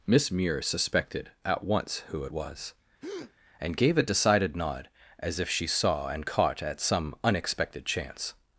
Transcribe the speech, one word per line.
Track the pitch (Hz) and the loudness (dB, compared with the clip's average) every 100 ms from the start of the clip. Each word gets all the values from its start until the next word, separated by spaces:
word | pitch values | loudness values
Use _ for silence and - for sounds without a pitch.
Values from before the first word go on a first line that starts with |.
| - | 6
Miss | 127 - | 4 4
Muir | 90 90 73 | 0 0 0
suspected | - 85 - 90 - - - _ | -2 -2 2 2 0 -8 -8 _
at | - 90 | -2 -2
once | 90 104 - - - | 2 0 0 -10 -6
who | 78 | -6
it | 67 | -4
was, | 78 71 - - _ _ _ 330 392 233 _ _ _ | -6 -6 -10 -14 _ _ _ -10 -10 -12 _ _ _
and | 80 82 | -6 2
gave | 127 165 | 4 4
a | |
decided | 135 98 110 104 92 | 2 2 4 4 4
nod, | 82 80 65 - _ - - | 0 -4 -4 -10 _ -20 -6
as | - 87 | -4 -2
if | 90 | -2
she | - 82 | -2 -2
saw | - 101 73 69 | 2 2 2 -2
and | 73 | -4
caught | - - 80 - | -2 2 2 2
at | 76 73 | -6 -2
some | - 90 78 - | 0 0 0 0
unexpected | 113 92 - - - - | 0 2 -2 -2 -4 -4
chance. | - - 69 - - - _ | -4 -4 -6 -10 -10 -12 _